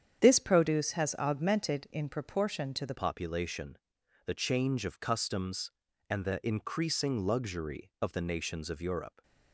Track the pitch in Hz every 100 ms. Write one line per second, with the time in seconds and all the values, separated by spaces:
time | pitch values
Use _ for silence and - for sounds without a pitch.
0 | _ _ 240 269 - 180 160 156 147 -
1 | 151 - 139 143 165 208 - 143 - 139
2 | 147 - - 196 202 - 135 131 139 131
3 | 90 - 85 85 87 - 71 65 _ _
4 | _ _ - 87 - 127 131 131 101 -
5 | - 113 - 101 92 92 - _ _ _
6 | _ 101 92 95 117 107 - - 165 -
7 | 143 123 92 123 113 87 78 69 - _
8 | 107 92 85 85 - 82 80 78 85 87
9 | - - _ _ _